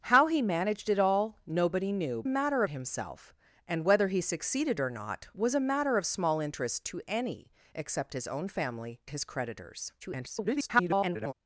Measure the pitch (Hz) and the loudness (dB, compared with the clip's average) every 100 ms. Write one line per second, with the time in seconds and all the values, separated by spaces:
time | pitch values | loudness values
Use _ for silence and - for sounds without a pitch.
0 | - 247 311 320 220 170 196 214 - 196 | 8 6 8 4 2 2 2 0 2 4
1 | 190 196 214 214 - 160 175 185 190 202 | 6 4 0 -6 -2 2 2 2 0 0
2 | 151 117 262 269 285 269 196 143 127 - | 0 -2 0 0 0 2 0 -2 -6 -6
3 | 90 67 - _ _ _ - 165 165 202 | -8 -10 -16 _ _ _ -4 0 4 4
4 | 196 190 170 160 - 262 311 160 131 117 | 4 0 -2 -4 -4 -2 0 0 -2 -4
5 | 104 95 - - 233 277 269 277 285 226 | -6 -8 -10 -2 0 0 0 0 2 0
6 | 175 - 170 156 147 147 120 - - - | 0 -2 0 0 -2 -4 -4 -4 -8 -10
7 | - 220 247 101 - _ _ - 151 - | -6 -4 -4 -8 -14 _ _ -10 -6 -6
8 | - 131 - 131 190 - 139 117 117 117 | -4 -6 -6 -6 -4 -4 -4 -4 -10 -12
9 | - 143 - 139 120 110 82 - - _ | -10 -8 -6 -4 -4 -6 -14 -12 -14 _
10 | - 131 123 - 202 285 - 240 175 196 | -10 -8 -6 -4 -2 -2 2 2 4 2
11 | 190 175 185 - | 2 -2 -4 -6